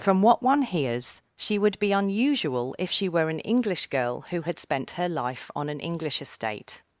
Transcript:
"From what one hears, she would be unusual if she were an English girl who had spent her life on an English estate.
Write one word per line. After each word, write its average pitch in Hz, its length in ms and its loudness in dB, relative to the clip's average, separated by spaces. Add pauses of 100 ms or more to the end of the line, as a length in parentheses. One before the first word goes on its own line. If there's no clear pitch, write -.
"From 190 220 4
what 233 180 6
one 269 220 4
hears, 131 580 -2 (160)
she 208 220 0
would 202 180 2
be 202 140 2
unusual 196 880 0
if 185 100 -2
she - 180 0
were 160 220 2
an 160 120 -2
English 226 440 0
girl 123 360 0 (100)
who 170 100 -2
had 160 160 -4
spent - 400 -4
her 180 100 0
life 131 480 -4
on 147 140 -2
an 147 100 -4
English 160 440 -4
estate. - 580 -6 (200)